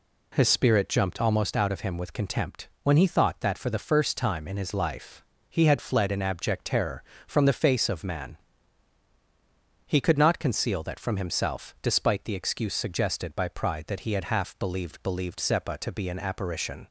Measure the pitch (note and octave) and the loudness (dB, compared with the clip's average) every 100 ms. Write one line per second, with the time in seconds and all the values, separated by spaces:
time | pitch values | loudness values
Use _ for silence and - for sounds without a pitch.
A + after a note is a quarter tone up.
0 | _ _ _ - B2 - B2 G#2+ G2 B2 | _ _ _ 2 2 4 4 4 4 2
1 | F#2+ - A#2 G#2+ G#2 B2 G2+ G2 G2+ F2 | 0 2 2 2 2 0 0 0 -4 -4
2 | F2+ - G2+ - D#2 - - _ C#3+ D3 | -6 -4 -2 -2 -4 -8 -20 _ 4 6
3 | F#3 - G#2 - G#2 F#2+ B2 G#2 - D3+ | 6 4 2 0 -4 -2 -4 -4 2 2
4 | D3+ - A#2+ E2 D#2 G2+ F#2+ G2+ E2 B1 | 2 0 0 0 -4 -4 -2 -2 -2 -4
5 | - - _ _ _ - D#3 C#3+ - B2 | -14 -20 _ _ _ 2 4 4 2 0
6 | G2+ G2 F#2+ F2+ - F#2+ - B2 E2+ C2 | 2 0 -2 -2 -2 -4 -2 -2 0 -6
7 | - - - D3+ C#3 C3 D3 C3 - F2+ | -14 -20 -2 4 4 4 2 2 0 -2
8 | F#2+ D#2+ C2 D2+ _ _ _ _ _ _ | -4 -6 -8 -14 _ _ _ _ _ _
9 | _ _ _ _ _ _ _ _ _ D3 | _ _ _ _ _ _ _ _ _ 2
10 | - C#3+ D#3 - C#3+ - B2 F#2 D#2+ - | 4 4 4 4 -2 -2 -2 -2 -4 -6
11 | - G2+ F2+ - E2 C#2 - _ B2 - | -4 -2 -2 -2 -2 -4 -12 _ -2 0
12 | B2 G#2 - F#2+ - - G#2+ - G#2 F2+ | 0 0 -4 -6 -6 -4 -4 -4 -4 -2
13 | G2+ - E2+ - F2+ - G2 D#2 - G2 | -2 -2 -6 -4 -4 -2 -4 -4 -6 -6
14 | A2+ G2+ - A2 F2+ - G2 F#2 E2+ - | -2 -4 -2 -2 -4 -4 -4 -2 -6 -6
15 | F#2+ F2+ F2+ - - G2+ - D#2 - G2 | -4 -2 -4 -4 -2 -2 -2 -6 -6 -4
16 | F#2 F2 G2 - F#2 D#2+ - - F#2 | -4 -4 -6 -4 -4 -4 -6 -8 -12